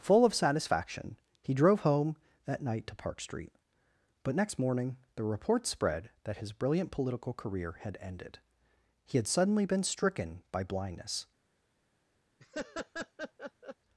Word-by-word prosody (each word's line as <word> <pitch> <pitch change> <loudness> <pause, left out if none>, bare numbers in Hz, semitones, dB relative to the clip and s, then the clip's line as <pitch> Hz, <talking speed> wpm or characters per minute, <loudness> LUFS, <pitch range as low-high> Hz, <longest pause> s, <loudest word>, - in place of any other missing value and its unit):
Full 215 +6 +9
of 230 - +5
satisfaction, 155 +2 +1 0.2
he 135 - 0
drove 180 +10 +7
home 150 -1 +3 0.3
that 140 +1 -4
night 110 -4 -3
to 110 - -10
Park - - -7
Street; - - -9 0.7
but 135 - -1
next 205 +4 +1
morning 130 -1 0 0.2
the 110 - -4
report 215 - +1
spread 115 - 0
that 105 -1 -6
his 105 -2 -9
brilliant 150 - +1
political 125 -2 -3
career 95 -8 -6
had 105 -4 -8
ended. 95 -2 -12 0.6
He 135 - +1
had 120 -5 +3
suddenly 200 - +4
been 190 0 +2
stricken 185 - -1
by 90 - -1
blindness. 95 -2 -5
130 Hz, 135 wpm, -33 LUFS, -, 0.7 s, Full